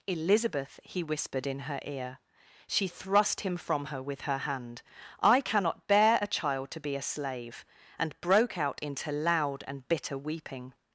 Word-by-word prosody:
"Elizabeth," 180 - +1
he 180 - -4
whispered 150 -4 -3
in 135 0 -3
her 140 0 -5
ear. 130 -2 -7 0.5
She 195 - +2
thrust 195 +3 +2
him 185 -3 -2
from 145 -4 -2
her 145 -2 -6
with 140 0 -6
her 140 -2 -1
hand. 125 -4 -5 0.4
"I 235 +6 +7
cannot 205 -9 0
bear 215 +3 +7
a 205 - -1
child 135 -7 -1
to 160 - -7
be 145 -2 -3
a 140 - -4
slave!" 130 -5 -5 0.3
and 160 -2 -3
broke 195 +3 +4
out 145 -4 -1
into 150 0 -4
loud 150 -2 +1
and 135 -1 -9
bitter 145 -4 -1
weeping. 135 -4 -7
150 Hz, 170 wpm, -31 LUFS, 135-180 Hz, 0.5 s, I